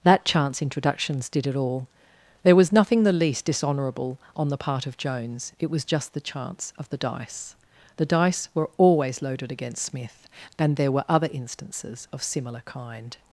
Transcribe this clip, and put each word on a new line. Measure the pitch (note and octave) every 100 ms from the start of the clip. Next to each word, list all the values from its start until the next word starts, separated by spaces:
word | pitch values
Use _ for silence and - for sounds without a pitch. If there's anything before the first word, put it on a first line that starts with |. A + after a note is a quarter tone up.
That | F3 F#3+
chance | - E3 C#3 B2+
introductions | C#3+ C#3+ C#3+ - - C#3 -
did | D3
it | C3+
all. | C3+ C3 B2+ C3 _ _ _ _ _
There | F3+ F3+
was | F3
nothing | G#3 G3 A#3
the | G#3
least | F3 D#3+ B2+ -
dishonourable | D3 D3 C#3+ C3+ B2+ B2+ C3 - -
on | D3
the | C#3+
part | - C3 C3+
of | -
Jones | C#3+ B2+ A#2 B2 - _
it | D#3+
was | D#3
just | - D#3 -
the | D3
chance | - C#3 B2 F2+ - -
of | -
the | C#3
dice. | B2+ B2 B2 - - - _ _ _ -
The | D#3
dice | E3 F3+ F3+ -
were | E3 D#3 -
always | F#3 E3 C3 B2+
loaded | C#3 C3 B2+
against | B2+ B2 B2
Smith | - C3 A#2 - - - - -
and | D#3 C#3+
there | C#3
were | C3+ -
other | D#3 D#3
instances | C#3 A#2+ - C3+ - A2+ A#2 -
of | C3+
similar | - D3+ B2 A#2
kind. | - C3+ A#2+ A2+ A#2 - _